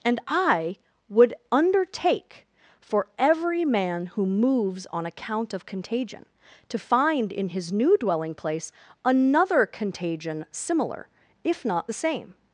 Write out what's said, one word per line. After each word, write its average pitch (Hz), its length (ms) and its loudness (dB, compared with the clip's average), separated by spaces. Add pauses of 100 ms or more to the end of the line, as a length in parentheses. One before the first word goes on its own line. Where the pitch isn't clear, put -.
"And 240 240 0
I 208 500 0 (320)
would 220 240 6 (180)
undertake, 359 960 0 (320)
for - 280 -2 (100)
every 330 480 2
man 180 420 0
who 196 180 -2
moves 196 680 0
on 170 140 -4
account 220 480 -6
of 185 120 -8
contagion, 220 600 -6 (440)
to 226 100 -4
find 254 520 2
in 196 180 -4
his 170 220 -6
new 262 260 2
dwelling 160 380 -2
place 160 360 -6 (340)
another 269 600 4
contagion 165 880 -6
similar, - 580 -4 (340)
if - 200 -2
not 175 260 -2
the 226 60 -8
same. 254 440 -6 (180)